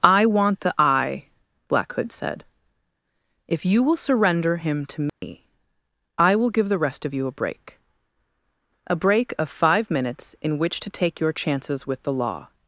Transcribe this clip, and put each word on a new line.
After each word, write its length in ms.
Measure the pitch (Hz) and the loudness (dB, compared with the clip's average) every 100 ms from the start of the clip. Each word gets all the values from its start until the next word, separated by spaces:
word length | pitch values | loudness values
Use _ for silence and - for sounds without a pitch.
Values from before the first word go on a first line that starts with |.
"I 220 | 180 196 | 6 6
want 360 | 220 208 202 196 | 4 4 2 0
the 120 | 180 - | -2 2
Eye," 460 | 151 135 131 135 - _ _ _ _ | 2 2 0 -6 -12 _ _ _ _
Black 260 | 127 - | -2 0
Hood 180 | - - | -6 -6
said. 320 | - - - - _ _ _ _ _ _ _ _ _ - | -6 -8 -8 -14 _ _ _ _ _ _ _ _ _ -6
"If 180 | 165 | -4
you 180 | 180 214 | 0 2
will 140 | 262 330 | 2 0
surrender 600 | - 247 196 170 165 170 | 0 2 4 2 0 0
him 300 | 160 147 143 | -2 -4 -6
to 140 | - | -6
me, 440 | 147 _ - 82 _ _ _ _ _ _ _ - | -6 _ -14 -14 _ _ _ _ _ _ _ 2
I 180 | 175 | 4
will 140 | 208 240 | 4 2
give 200 | 220 202 | 0 0
the 100 | 196 | 0
rest 260 | 147 - | 0 -2
of 80 | 143 | -6
you 140 | 139 131 | -4 -4
a 40 | |
break 460 | - 98 - - _ _ _ _ _ _ _ _ _ _ _ - | -4 -6 -6 -18 _ _ _ _ _ _ _ _ _ _ _ -4
a 80 | |
break 360 | 175 196 214 247 - | 0 2 2 0 -4
of 100 | 156 | -6
five 440 | - 160 185 226 | 0 2 2 2
minutes 440 | 147 127 - - - | -2 -2 -6 -16 -6
in 160 | 156 147 | -4 0
which 240 | 170 - | -2 -4
to 100 | - | -10
take 300 | - 175 - | -2 -2 0
your 140 | 160 | -2
chances 520 | - - 139 - 139 | -2 -2 -2 -4 -6
with 180 | - 131 | -4 -6
the 100 | - | -4
law." 360 | 135 117 82 69 _ | -2 -2 -4 -12 _